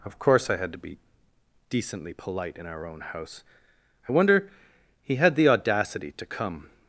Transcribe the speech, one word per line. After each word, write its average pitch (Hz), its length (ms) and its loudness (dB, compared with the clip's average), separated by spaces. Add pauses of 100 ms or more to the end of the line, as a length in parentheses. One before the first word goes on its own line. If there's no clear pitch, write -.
Of - 160 -14
course 131 300 6
I 98 80 -2
had 87 140 -6
to 82 60 -16
be 82 200 -14 (720)
decently 98 440 -6
polite 92 460 -8
in 85 100 -14
our 80 200 -10
own 80 140 -14
house. - 420 -12 (640)
I 123 40 -2
wonder 196 400 4 (520)
he 135 140 -2
had 165 200 4
the 151 120 6
audacity 104 640 0
to - 140 -12
come 82 440 -8 (200)